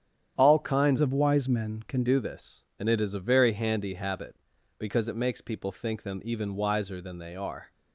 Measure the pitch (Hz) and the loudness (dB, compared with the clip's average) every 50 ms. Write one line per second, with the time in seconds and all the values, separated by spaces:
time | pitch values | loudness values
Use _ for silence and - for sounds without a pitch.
0 | _ _ _ _ _ _ _ - 131 143 151 156 - - 135 139 143 147 139 120 | _ _ _ _ _ _ _ 4 6 6 6 6 4 0 2 4 4 4 4 2
1 | 151 131 135 139 143 143 147 147 127 131 123 113 110 107 107 110 110 - - 127 | 2 2 2 2 2 4 4 2 2 2 0 0 0 -4 -6 -8 -8 -4 -2 0
2 | 120 120 131 127 107 85 69 - - - - - _ _ _ _ 104 110 117 107 | 2 2 2 2 0 -4 -8 -8 -14 -18 -18 -18 _ _ _ _ 0 0 2 2
3 | 110 101 98 98 92 110 127 131 127 117 104 98 113 110 110 104 98 98 92 90 | 2 -2 -2 -6 0 2 4 6 6 4 2 0 0 0 0 0 -2 -4 -6 -4
4 | 98 98 95 90 76 62 - _ _ _ _ _ _ _ _ _ 107 104 - 120 | -4 -4 -4 -4 -6 -14 -14 _ _ _ _ _ _ _ _ _ -8 0 0 0
5 | 107 113 98 113 123 127 120 - - - 110 101 - 98 - - - 113 110 107 | 0 0 -2 -2 -2 -2 -2 -4 -6 -6 -6 -4 -4 -6 -6 -4 -4 -4 -4 -4
6 | _ 104 98 95 - 117 117 107 107 101 98 101 104 104 104 107 104 92 95 90 | _ -6 -6 -6 -4 -6 -4 -2 -2 -4 -2 -2 0 0 0 0 -2 -4 -8 -10
7 | 87 92 90 90 85 85 87 92 101 87 71 69 - _ _ _ _ _ | -10 -10 -10 -10 -10 -10 -8 -8 -6 -6 -8 -10 -14 _ _ _ _ _